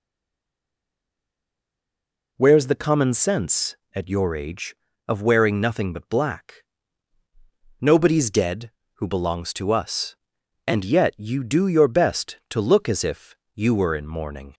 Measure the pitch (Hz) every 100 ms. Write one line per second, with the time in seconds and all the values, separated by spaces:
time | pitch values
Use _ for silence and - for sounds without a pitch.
0 | _ _ _ _ _ _ _ _ _ _
1 | _ _ _ _ _ _ _ _ _ _
2 | _ _ _ - 131 151 131 139 151 151
3 | 131 120 - 190 82 - - - _ 98
4 | 90 98 92 78 73 95 - - _ _
5 | - 107 107 113 110 104 113 113 95 82
6 | - 117 147 80 - - _ _ _ _
7 | _ _ _ - - _ - _ 135 165
8 | 165 160 120 104 87 98 117 _ _ _
9 | 98 92 87 85 82 - 98 110 - -
10 | - - _ _ _ _ - 110 92 165
11 | 135 - 107 135 120 147 196 160 143 135
12 | 147 - - - _ 120 104 202 - 95
13 | 80 73 - - _ - 113 107 90 76
14 | 73 80 76 71 69